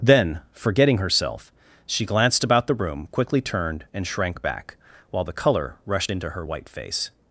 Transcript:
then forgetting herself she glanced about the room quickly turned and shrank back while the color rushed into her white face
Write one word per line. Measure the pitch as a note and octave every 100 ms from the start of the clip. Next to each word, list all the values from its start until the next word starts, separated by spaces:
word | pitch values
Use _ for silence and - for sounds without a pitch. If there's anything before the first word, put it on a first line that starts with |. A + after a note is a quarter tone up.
then | A#2 C3+ F2 D#2+ -
forgetting | - A#2 G2 C#3+ A2+
herself | F#2+ - C#2 A1+ - _ _ _
she | - -
glanced | G#2+ G#2 B2 -
about | B2 B2
the | -
room | A#2+ F2+ C#2+ D#2
quickly | - B2 C#3
turned | - F#2+ E2 D#2+ -
and | G2+ F#2
shrank | - F2+ E2+
back | D2 A#1 - - _ - _
while | F#2
the | E2+
color | - D3+ G#2+ C2+ -
rushed | - G2 -
into | F#2 E2+
her | E2
white | D#2 D#2 -
face | - - - - _ _